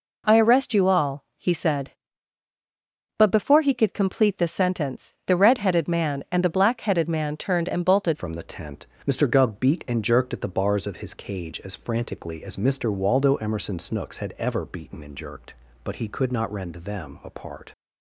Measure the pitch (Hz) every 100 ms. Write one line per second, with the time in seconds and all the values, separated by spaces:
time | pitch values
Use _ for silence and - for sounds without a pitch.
0 | _ _ 214 226 220 262 - 208 185 185
1 | 143 143 _ _ - 170 165 143 139 _
2 | _ _ _ _ _ _ _ _ _ _
3 | _ _ 214 208 - 294 285 254 220 -
4 | 196 - 208 - 170 - 185 185 143 -
5 | - _ - 180 202 262 196 170 165 170
6 | 160 139 - 180 175 190 202 247 - 175
7 | 160 160 151 147 - 175 165 175 175 196
8 | 175 151 82 82 - - 78 69 - _
9 | - - 131 135 127 101 131 175 - 117
10 | 104 120 127 - 98 98 101 101 101 90
11 | 98 - - 95 82 - 98 - - 113
12 | 117 95 82 82 90 90 117 135 117 98
13 | 98 127 139 - 107 107 - 90 - 110
14 | 76 - 98 - 117 113 80 85 78 76
15 | 73 71 76 71 - - - _ - -
16 | 110 - 131 123 113 101 90 82 90 101
17 | 73 69 78 - 82 69 - - _ _